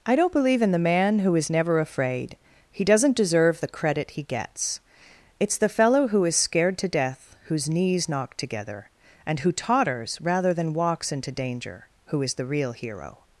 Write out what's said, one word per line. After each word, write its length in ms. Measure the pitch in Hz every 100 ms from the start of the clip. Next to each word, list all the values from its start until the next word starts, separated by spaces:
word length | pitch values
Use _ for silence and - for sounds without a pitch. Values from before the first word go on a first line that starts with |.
I 120 | -
don't 180 | 269 349
believe 300 | 330 262 254
in 80 | 214
the 80 | 175
man 400 | 170 175 196 214
who 160 | 190
is 160 | 170 147
never 280 | 160 165 160
afraid: 560 | 156 - 131 127 123 - _ _ _
he 120 | -
doesn't 320 | 190 214 277
deserve 460 | 247 190 165 165 160
the 60 | 143
credit 440 | - 160 147 -
he 80 | -
gets. 560 | 143 123 - - - - _ _ - - _ _
It's 200 | 202 -
the 100 | 208
fellow 380 | - 226 269 262
who 180 | 208
is 100 | 170
scared 440 | 160 - 170 175 190
to 100 | 185
death, 460 | 160 131 131 - - -
whose 200 | 156 139
knees 400 | 165 185 180 160
knock 260 | 139 127
together, 540 | - 127 110 104 104 - _ _ _ -
and 140 | 151
who 100 | 175
totters 680 | 170 - 254 190 123 113 -
rather 360 | 160 180 185
than 180 | 170 165
walks 380 | 156 170 165 -
into 200 | 143 135
danger, 560 | 131 127 123 104 92 - _
who 180 | - 151
is 100 | 131
the 140 | - 127
real 240 | 147 131
hero. 500 | 117 117 101 71 - _ _